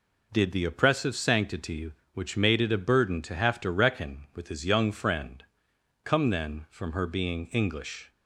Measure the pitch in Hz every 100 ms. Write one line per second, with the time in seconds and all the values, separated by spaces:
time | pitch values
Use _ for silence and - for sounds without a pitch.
0 | _ _ _ 110 95 92 85 - 131 131
1 | 143 - - 113 101 90 - 80 80 -
2 | _ - 90 104 104 113 117 107 90 127
3 | 107 85 - 87 117 117 95 87 123 -
4 | 73 69 71 - 82 78 82 107 110 98
5 | - 82 65 - _ _ _ _ _ _
6 | - 156 139 90 78 76 76 - 90 82
7 | 87 95 90 82 82 120 101 76 - -
8 | - _